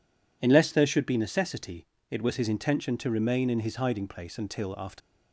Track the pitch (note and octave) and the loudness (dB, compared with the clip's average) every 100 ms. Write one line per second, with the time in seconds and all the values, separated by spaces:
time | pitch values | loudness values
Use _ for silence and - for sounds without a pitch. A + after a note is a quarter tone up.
0 | _ _ _ _ B2 C#3+ D#3+ D#3 C#3+ D3+ | _ _ _ _ 6 6 6 4 4 2
1 | - B2 G#2 - F3+ A2+ - E2+ _ _ | 0 0 0 -2 -2 -6 -10 -14 _ _
2 | _ A#2+ A#2 A#2 A2+ G#2+ - C#3+ - A#2+ | _ -2 -2 0 -2 0 0 -2 -2 -4
3 | C3 A2+ A2+ B2+ B2+ A#2 G#2+ A#2 B2+ G#2+ | -2 0 0 0 0 0 -2 -2 -2 -2
4 | G2 - F2 - G#2 - G2 G2 F#2+ - | -6 -10 -12 -8 -8 -6 -6 -6 -10 -12
5 | _ _ _ | _ _ _